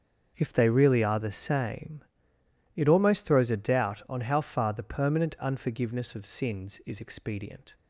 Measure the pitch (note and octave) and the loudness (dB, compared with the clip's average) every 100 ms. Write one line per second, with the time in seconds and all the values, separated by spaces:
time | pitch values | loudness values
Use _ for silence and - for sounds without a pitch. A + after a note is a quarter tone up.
0 | _ _ _ - D3 - A#2 B2 C#3 B2 | _ _ _ -4 -2 4 4 6 6 6
1 | G#2+ G#2+ G#2+ - - C#3+ A2+ A2 - D3+ | 2 0 -2 -4 -2 -2 -2 -8 -12 -16
2 | _ _ _ _ _ _ _ - D3 F3 | _ _ _ _ _ _ _ 0 4 6
3 | G3+ G3+ - C#3 A#2+ G#2+ G2+ B2+ G#2 G#2 | 4 2 4 4 4 -2 0 0 0 -6
4 | - B2+ A#2 D3 - - A2 G#2+ - - | -10 -8 -2 -2 -2 -2 -2 -4 -8 -2
5 | C#3+ D#3 E3 - C3+ C3+ C3 A2+ A#2 B2 | 0 0 -2 -4 -6 -4 -6 -4 -4 -4
6 | A#2+ A2 F#2+ - B2+ G2 F#2+ - - G#2+ | -6 -8 -8 -4 -4 -4 -8 -12 -12 -12
7 | A2+ - - G#2 G2+ - - - | -8 -6 -6 -8 -8 -14 -20 -20